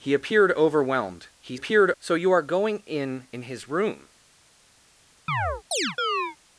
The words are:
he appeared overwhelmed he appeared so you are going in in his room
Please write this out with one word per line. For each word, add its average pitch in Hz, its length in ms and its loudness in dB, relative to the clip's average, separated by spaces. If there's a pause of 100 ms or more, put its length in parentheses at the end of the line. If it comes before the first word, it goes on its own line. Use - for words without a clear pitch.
he 139 140 0
appeared 190 380 4
overwhelmed 131 720 0 (100)
he - 180 -12
appeared 196 420 4
so - 160 -2
you 175 160 2
are 175 140 4
going 202 420 -2
in 131 460 -6
in 123 100 -10
his 117 260 -12
room 139 420 -4 (2500)